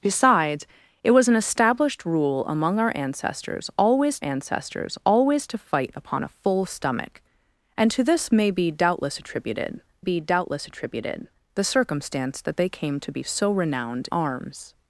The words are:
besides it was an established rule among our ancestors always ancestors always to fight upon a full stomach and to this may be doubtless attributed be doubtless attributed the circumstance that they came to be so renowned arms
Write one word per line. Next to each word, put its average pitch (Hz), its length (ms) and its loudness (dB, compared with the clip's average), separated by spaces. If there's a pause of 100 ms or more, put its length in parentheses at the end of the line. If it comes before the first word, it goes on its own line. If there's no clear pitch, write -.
besides 175 640 4 (380)
it - 80 6
was 247 160 8
an 240 80 6
established 233 680 2
rule 147 420 2
among 156 320 0
our 226 160 2
ancestors - 800 -6
always 269 460 2
ancestors - 800 -6
always 269 440 4
to 226 100 -8
fight - 360 -2
upon - 300 -6
a 143 60 -10
full 190 360 -2
stomach - 540 -6 (560)
and 226 140 4
to 254 140 0
this 330 280 2
may 214 180 4
be 180 200 0
doubtless 165 480 0
attributed - 640 -6 (200)
be 180 200 -2
doubtless 175 480 -2
attributed - 600 -8 (280)
the 196 80 0
circumstance 143 760 -2
that 151 140 -4
they 180 120 0
came 147 300 -4
to 139 140 -8
be 131 100 -8
so - 300 -2
renowned 127 560 -2
arms 143 680 -6 (160)